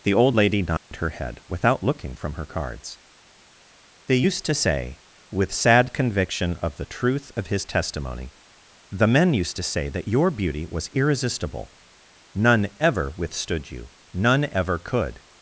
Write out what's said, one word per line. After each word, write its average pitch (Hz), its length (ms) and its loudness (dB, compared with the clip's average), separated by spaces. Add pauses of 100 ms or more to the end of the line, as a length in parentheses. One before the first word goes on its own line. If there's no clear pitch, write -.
The 101 100 2
old 120 220 4
lady 104 280 4
nodded 85 360 -4
her 82 120 -2
head 62 380 -10
without 117 360 0
looking 78 320 -4
from - 180 -8
her 78 120 -8
cards. 64 540 -8 (1080)
"They 131 200 4
used - 200 0
to 151 80 0
say," 69 460 -2 (320)
with 95 200 0
sad 123 400 4
conviction 98 640 0
of 82 220 -4
the 80 80 -6
truth 135 500 -2
of 104 120 -4
his 98 180 -2
testimony 65 720 -4 (560)
"the 98 160 4
men 156 260 6
used 90 220 0
to - 80 -6
say 71 260 -4
that 85 180 -6
your 139 220 2
beauty 85 380 -2
was 85 260 -6
irresistible. 131 800 -4 (600)
None 107 340 4 (100)
ever 92 380 0
withstood 82 540 -4
you. 60 180 -12 (240)
None 123 380 2
ever 90 260 0
could." 90 440 -4 (200)